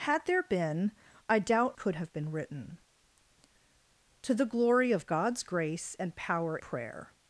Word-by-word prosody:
Had 300 +1 +2
there 365 0 +3
been, 180 - -1 0.4
I 220 - +7
doubt 230 +5 +3
could 195 -5 -3
have 165 -1 -7
been 155 -1 -6
written 155 +1 -8 1.4
to 260 - +1
the 275 +4 +3
glory 240 +1 +4
of 185 -9 +1
God's 230 +10 0
grace 170 -1 -3
and 170 -3 -5
power 165 -2 -1
prayer. - - -9
190 Hz, 150 wpm, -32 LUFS, 160-240 Hz, 1.4 s, I